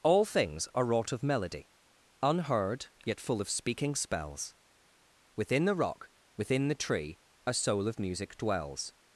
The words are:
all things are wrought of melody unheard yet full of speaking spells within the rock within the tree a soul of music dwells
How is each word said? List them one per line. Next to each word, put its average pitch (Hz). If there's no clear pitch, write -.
all 190
things 85
are 127
wrought 117
of 123
melody 113
unheard 135
yet 110
full 120
of 101
speaking 143
spells 76
within 131
the 202
rock 131
within 139
the 151
tree 82
a 123
soul 104
of 113
music 95
dwells 82